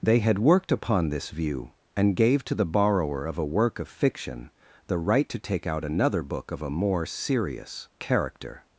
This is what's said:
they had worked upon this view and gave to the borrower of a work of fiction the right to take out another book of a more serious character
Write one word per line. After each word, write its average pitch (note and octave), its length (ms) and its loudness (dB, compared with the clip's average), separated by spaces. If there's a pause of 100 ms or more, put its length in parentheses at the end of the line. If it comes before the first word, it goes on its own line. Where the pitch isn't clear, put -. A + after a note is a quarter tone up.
they A2 140 4
had G#2+ 220 4
worked D#3+ 320 4
upon F#2+ 380 2
this C#2+ 200 -4
view D2 440 -4 (220)
and G2+ 200 4
gave B2 300 2
to - 100 -4
the F#2+ 100 2
borrower E2 640 0
of D#2+ 100 -4
a E2 80 0
work G2+ 320 0
of E2 100 -6
fiction - 640 -4 (380)
the F#2 100 0
right G#2 320 2
to A2 120 -8
take - 280 -4
out D#2 160 -2
another F2+ 380 0
book C#2+ 300 -6
of D2+ 100 -6
a D2 80 -4
more F2 360 0
serious D#2 840 -6 (100)
character - 640 -2 (140)